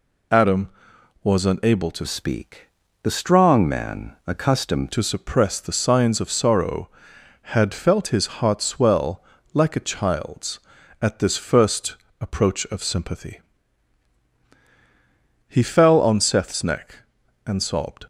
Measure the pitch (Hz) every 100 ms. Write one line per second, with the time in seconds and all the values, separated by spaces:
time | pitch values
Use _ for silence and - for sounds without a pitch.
0 | _ _ _ 113 101 95 98 _ _ _
1 | _ _ 104 98 95 95 113 107 85 -
2 | 76 - - 58 - - _ _ _ _
3 | 107 - - 185 180 127 80 64 55 52
4 | 55 - - 87 - 131 - 71 67 -
5 | 104 98 - 135 101 - - - - 127
6 | 120 110 95 - 120 107 82 78 87 _
7 | - - - _ - 117 104 - - 208
8 | - 110 - - 113 104 - - 120 90
9 | 69 98 _ _ _ 143 156 - - -
10 | 98 76 - - - - _ - _ -
11 | 110 - 98 - - 123 107 - - -
12 | _ _ 107 - 101 - - 104 - 92
13 | - 87 80 82 _ _ _ _ _ _
14 | _ _ _ _ _ _ _ _ _ _
15 | _ _ _ _ _ 127 117 - 160 160
16 | 113 107 - 104 - - 87 73 - -
17 | _ _ _ _ - 98 - 82 - -